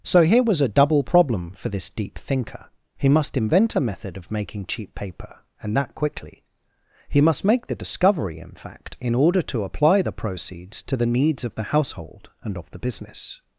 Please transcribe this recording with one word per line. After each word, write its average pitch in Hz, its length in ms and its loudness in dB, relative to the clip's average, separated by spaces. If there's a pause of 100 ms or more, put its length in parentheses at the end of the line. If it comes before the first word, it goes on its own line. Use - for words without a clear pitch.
So 175 200 6
here 220 200 4
was 196 180 2
a 135 60 2
double 143 360 4
problem 113 480 2
for - 180 -6
this 98 200 -2
deep - 280 -6
thinker; - 520 -6 (280)
he 139 100 2
must 147 300 4
invent 147 380 2
a 151 120 2
method 95 300 -6
of 90 140 -10
making 104 340 -6
cheap - 300 -8
paper, - 460 -10 (200)
and 107 160 -2
that 139 160 -4
quickly; - 480 -8 (680)
he 143 140 4
must 156 240 2
make 233 220 2
the 101 180 -6
discovery, 123 540 0
in 82 140 -14
fact, - 500 -16
in 120 120 0
order 165 280 2
to 110 220 -4
apply 165 380 2
the 113 120 -4
proceeds 92 720 -6
to - 120 -2
the 120 160 2
needs 135 320 2
of 117 120 -6
the 113 200 -2
household - 540 -4 (140)
and 104 120 -4
of 90 140 -10
the - 100 -14
business. - 640 -6 (160)